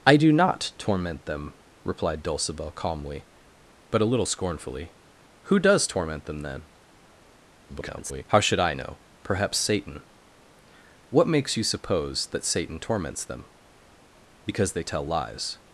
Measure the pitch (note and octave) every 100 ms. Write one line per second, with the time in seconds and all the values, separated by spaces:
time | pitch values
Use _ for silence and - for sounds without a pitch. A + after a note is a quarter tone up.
0 | C3 D3 D#3 D3+ F3+ - - - - F#2+
1 | F2 D2+ - D2+ D2 - - - - F2
2 | F2 D#2+ E2 D2 - D#2 D2+ - F#2 D#2
3 | C#2+ C#2+ - - - - - - - A2
4 | A2 B2 F#2 - F#2 D#2 - C2 E2 -
5 | - - - - - G3 G3 G3 - -
6 | D#2+ D#2 - D2+ D2 C2+ - - - -
7 | - - - - - - - - - -
8 | - C2+ - G#2+ - F#2+ E2+ C#2 B1+ -
9 | - - - G2 G2 - - G#2+ - -
10 | - - - - - - - - - -
11 | - C3+ E3+ D3+ C#3 - G#2+ - - F#2
12 | C#2+ C2 - - - F#2+ D#2 D#2+ - A2
13 | D2 B1+ - B1 - - - - - -
14 | - - - - - - F#2+ F2 D#2+ D#2+
15 | C#2+ D#2+ A#1 G#1+ - - -